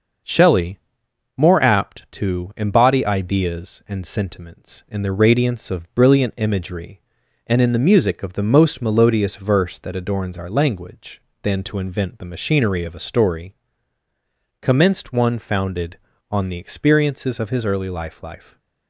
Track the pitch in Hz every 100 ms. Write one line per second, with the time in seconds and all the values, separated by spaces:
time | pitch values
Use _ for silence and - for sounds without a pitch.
0 | _ _ - - 175 104 87 98 _ _
1 | _ _ _ - 156 185 127 101 - -
2 | _ - 98 90 90 107 107 110 127 135
3 | 104 98 90 98 90 85 85 - - 98
4 | 87 - 95 - 85 - - - _ 104
5 | 98 98 110 120 123 120 - 90 82 -
6 | 131 139 123 - 107 101 - 87 87 98
7 | _ _ _ _ - 123 123 120 139 202
8 | 101 - 92 101 104 139 160 - 113 107
9 | 117 113 101 - 98 101 90 - 95 92
10 | 92 98 92 87 87 113 147 92 95 -
11 | - - _ _ 104 95 95 101 92 92
12 | 95 - 90 85 - 156 110 90 85 82
13 | - 123 101 82 90 _ _ _ _ _
14 | _ _ _ _ _ _ - 131 180 190
15 | - 123 120 120 - 101 95 90 85 -
16 | _ _ _ 104 95 87 - - 147 151
17 | 147 135 131 120 107 127 107 98 95 87
18 | 82 _ 82 82 _ _ _ _